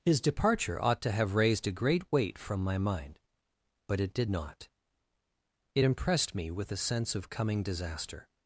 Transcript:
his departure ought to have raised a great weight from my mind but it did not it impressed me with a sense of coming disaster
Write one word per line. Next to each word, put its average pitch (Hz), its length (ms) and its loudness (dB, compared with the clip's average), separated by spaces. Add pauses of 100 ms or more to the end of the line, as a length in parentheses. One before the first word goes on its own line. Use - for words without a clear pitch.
his 160 140 4
departure 196 640 0
ought 120 200 2
to 120 100 -2
have 101 240 0
raised 110 320 4
a 104 40 0
great 135 400 0
weight 127 260 0
from 98 260 -4
my 95 160 0
mind 87 400 -2 (680)
but 98 120 0
it 98 140 -2
did 120 180 -2
not 82 400 -6 (1040)
it 131 100 4
impressed 135 520 2
me 85 160 -4
with 92 200 -6
a 98 60 -4
sense 117 380 -2
of 98 160 -6
coming 107 320 0
disaster 85 680 -6 (160)